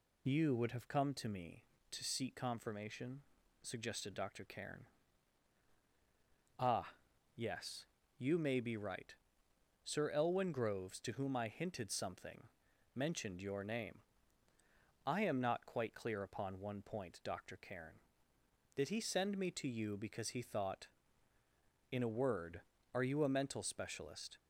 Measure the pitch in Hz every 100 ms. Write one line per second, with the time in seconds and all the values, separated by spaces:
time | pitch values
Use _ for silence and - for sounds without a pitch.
0 | _ _ - 143 160 117 117 120 - 147
1 | 143 135 120 98 82 92 - _ _ -
2 | - - 131 - 127 117 - 104 107 -
3 | 123 135 - - _ _ - 117 113 -
4 | 104 95 98 - 98 - 101 90 - _
5 | _ _ _ _ _ _ _ _ _ _
6 | _ _ _ _ _ - 127 110 - -
7 | _ _ _ - 113 87 - - - _
8 | _ _ 127 170 147 131 117 110 101 90
9 | - - _ _ _ _ _ _ - -
10 | 147 147 165 185 190 135 110 98 92 -
11 | - 113 139 127 113 - 175 - 107 -
12 | 101 90 82 82 - _ _ _ _ 120
13 | 147 170 110 90 98 98 98 117 104 -
14 | _ _ _ _ _ _ _ - _ _
15 | 131 175 208 135 123 117 - 127 113 -
16 | 120 104 98 - 95 95 101 101 - 110
17 | 90 - - 85 - 98 - 90 80 -
18 | _ _ _ _ _ _ _ - 139 220
19 | - 185 196 196 185 - 139 117 107 101
20 | 107 - 110 123 - 107 95 - - _
21 | _ _ _ _ _ _ _ _ _ 127
22 | 120 110 135 101 85 85 - _ _ 123
23 | 127 147 143 135 139 120 - - 92 -
24 | 76 - - -